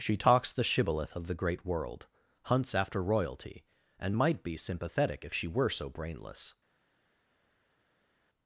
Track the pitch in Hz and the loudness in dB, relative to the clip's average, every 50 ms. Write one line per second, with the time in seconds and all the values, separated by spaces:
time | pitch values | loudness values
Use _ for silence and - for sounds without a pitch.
0 | - - 107 101 - 127 123 127 - - - - 117 - - - 110 85 78 78 | 2 0 0 6 8 8 8 8 6 0 0 0 0 2 2 2 2 2 2 0
1 | 76 - - 90 85 85 90 85 92 87 87 - - 92 87 82 71 60 60 - | -2 -4 -6 -8 -4 -4 -4 0 0 -2 -2 -2 -2 -2 -2 0 -2 -4 -8 -12
2 | - _ _ _ _ _ _ _ _ - 123 131 123 - - 95 98 - - 101 | -16 _ _ _ _ _ _ _ _ 2 2 2 2 2 0 0 0 0 -2 -2
3 | 90 92 110 110 87 69 64 - - - - - _ _ _ _ _ _ _ - | 2 2 2 2 2 0 -4 -8 -12 -14 -14 -16 _ _ _ _ _ _ _ -6
4 | - 98 101 110 131 165 160 - _ 87 80 78 - - 92 85 85 85 - - | -2 -2 2 2 2 2 2 0 _ -6 -4 -4 -4 -4 -4 -4 -4 -2 0 0
5 | 147 - 71 - - 73 - - - 85 85 123 135 110 - - 76 67 - - | 0 0 -2 -6 -8 -6 -6 -4 -4 -2 0 0 0 0 0 -2 -4 -6 -6 -8
6 | 80 82 80 58 52 52 - - - - - _ _ _ _ _ _ _ _ _ | -8 -8 -8 -10 -12 -12 -10 -10 -10 -10 -12 _ _ _ _ _ _ _ _ _
7 | _ _ _ _ _ _ _ _ _ _ _ _ _ _ _ _ _ _ _ _ | _ _ _ _ _ _ _ _ _ _ _ _ _ _ _ _ _ _ _ _
8 | _ _ _ _ _ _ _ _ _ | _ _ _ _ _ _ _ _ _